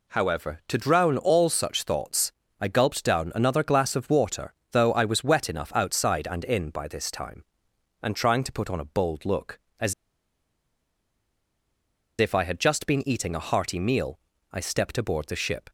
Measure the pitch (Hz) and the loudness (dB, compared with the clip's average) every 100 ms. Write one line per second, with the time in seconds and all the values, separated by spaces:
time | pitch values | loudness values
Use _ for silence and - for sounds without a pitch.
0 | _ 113 92 85 76 76 - 120 131 170 | _ 0 2 0 -4 -10 -4 -4 2 4
1 | 175 131 - 165 165 - - - - 76 | 4 2 4 4 4 0 -2 -4 -2 -4
2 | - - - _ _ _ 101 120 139 - | -2 -4 -4 _ _ _ 0 4 2 2
3 | - 87 82 110 127 143 151 139 135 139 | 0 0 0 0 2 2 2 2 2 -4
4 | - 147 107 - - _ _ 123 117 117 | 2 2 2 -4 -10 _ _ 2 4 4
5 | 110 110 131 156 - 80 - 123 95 - | 2 0 2 2 2 -6 -2 -2 0 0
6 | 117 82 78 87 87 113 78 76 73 73 | 0 0 -2 -4 0 -2 -2 -6 -8 -8
7 | - - 67 - _ _ _ _ _ _ | -8 -8 -10 -12 _ _ _ _ _ _
8 | 107 101 120 120 131 - 104 90 71 - | -4 2 2 2 0 -4 -4 -4 -2 0
9 | 87 78 98 95 - - _ _ 110 95 | 0 -2 -2 -2 -4 -20 _ _ -4 -4
10 | _ _ _ _ _ _ _ _ _ _ | _ _ _ _ _ _ _ _ _ _
11 | _ _ _ _ _ _ _ _ _ _ | _ _ _ _ _ _ _ _ _ _
12 | _ - 107 95 87 87 151 151 - 139 | _ -2 2 2 0 0 0 0 -2 -2
13 | 135 117 90 82 - 107 90 87 101 127 | 0 -2 -2 -6 0 -2 0 -2 0 0
14 | 69 - _ _ _ 98 - - 101 - | -2 -8 _ _ _ -8 -4 -2 -2 -2
15 | 107 80 76 90 - - - | -2 -4 -4 -6 -4 -6 -6